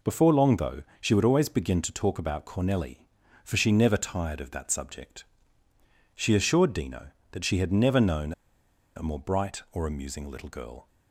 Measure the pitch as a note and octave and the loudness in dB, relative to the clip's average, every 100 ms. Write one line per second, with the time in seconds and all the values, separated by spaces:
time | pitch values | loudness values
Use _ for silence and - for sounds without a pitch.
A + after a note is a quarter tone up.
0 | - - E3 D3 C#3 A2+ C2+ C2+ - _ | -4 4 4 6 4 4 0 -6 -16 _
1 | - G#2 A2 C#3 D3+ - F2 F2 - - | 2 4 6 4 2 -2 0 0 -2 -2
2 | G2+ - D#2+ D2+ - - F#2 F#2+ C2+ B1+ | -2 -2 -6 -8 -8 -4 -2 -2 -4 -12
3 | _ _ _ - - A2 A2+ G#2 A#2 G#2 | _ _ _ -20 -6 -2 2 4 4 2
4 | - F#2 E2 D2 C#2+ C#2 C2 - C2+ - | -2 -6 -6 -6 -10 -10 -6 -6 -6 -14
5 | B1+ - - _ _ _ _ _ _ _ | -16 -20 -20 _ _ _ _ _ _ _
6 | _ - - G#2 - E3 F3+ F#2+ C2+ B1 | _ -6 2 2 4 4 2 0 -8 -12
7 | C#2+ _ _ F#2 - F#2 F2+ G2+ B2 C3 | -18 _ _ -8 -4 -2 2 2 4 4
8 | G#2 D2+ D2+ D#2+ _ _ _ _ _ - | 2 2 -4 -10 _ _ _ _ _ -8
9 | D#2+ D2 C#2 F#2+ G2 - - F2+ D#2 D2 | -6 -6 -2 -2 -2 -8 -10 -6 -4 -6
10 | C#2 D2 C#2+ C2 D2+ C#2+ A#1+ A#1+ _ _ | -8 -10 -12 -12 -14 -14 -14 -16 _ _
11 | _ | _